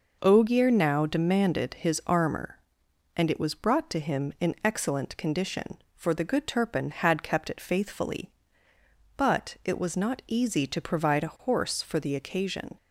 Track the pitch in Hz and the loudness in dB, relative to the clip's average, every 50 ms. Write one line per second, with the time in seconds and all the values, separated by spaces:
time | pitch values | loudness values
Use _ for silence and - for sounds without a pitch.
0 | _ _ _ _ - 190 202 220 226 214 240 247 247 247 240 208 165 147 143 147 | _ _ _ _ 6 8 8 8 6 6 4 4 4 6 6 6 4 4 4 2
1 | 156 156 - 160 165 175 185 196 196 185 151 - 120 131 - - - 170 156 - | 0 0 0 0 2 2 4 4 4 2 2 0 -4 -4 -8 -2 -2 -2 -2 -2
2 | - - 180 170 165 151 - - - - - _ _ _ _ _ _ _ _ _ | 0 0 2 2 2 0 -2 -4 -8 -12 -16 _ _ _ _ _ _ _ _ _
3 | _ _ _ - 170 160 156 - 160 151 - _ - 214 254 320 320 - - 165 | _ _ _ 0 0 0 0 -2 -2 -4 -4 _ 0 0 0 0 0 -4 -6 -6
4 | 147 160 143 135 143 143 - _ 175 175 - - - 214 220 - - - 143 139 | -2 -2 -2 -2 -2 -4 -4 _ -2 -2 -2 0 -4 -4 -2 -2 -4 -2 -2 -2
5 | 131 - - - - 160 151 175 185 - - - - - - - _ _ _ _ | -4 -6 -8 -4 -4 -2 -2 -2 -2 -4 -6 -8 -8 -10 -12 -16 _ _ _ _
6 | - 175 160 165 165 - 269 285 - - - 240 233 226 - 135 135 143 - - | -2 -2 0 0 -2 0 -2 -2 -2 -2 -2 -2 -2 0 -2 -4 -4 -4 -6 0
7 | - 170 165 151 - - - 156 - - - - - - 180 185 202 - - - | 2 2 2 2 0 -2 -2 -2 -2 -4 -10 -10 -4 -2 -2 -2 -2 -4 -4 -6
8 | - - - - - - _ _ _ _ _ _ _ _ _ _ _ _ _ _ | -4 -4 -4 -8 -8 -12 _ _ _ _ _ _ _ _ _ _ _ _ _ _
9 | _ _ _ - 277 247 147 - - - - - _ - - - 180 175 - 180 | _ _ _ -2 0 2 2 0 -2 -8 -18 -8 _ -4 -2 -2 -4 -4 -2 -2
10 | 180 156 - - _ - - 233 247 226 - 156 139 135 - 165 - - 190 160 | -2 -2 -4 -6 _ -4 -2 -2 0 0 0 0 0 0 -4 -6 -4 -2 -2 0
11 | 165 151 147 147 160 160 - _ - 254 247 170 - - - - - - - 160 | 2 2 2 2 0 -4 -8 _ -2 -2 0 0 0 -2 -4 -6 -6 -4 -4 -4
12 | - 147 139 139 - - - 185 196 190 - - - - - _ _ _ | -2 -2 -4 -4 -6 -6 -4 -4 -4 -4 -6 -8 -10 -12 -16 _ _ _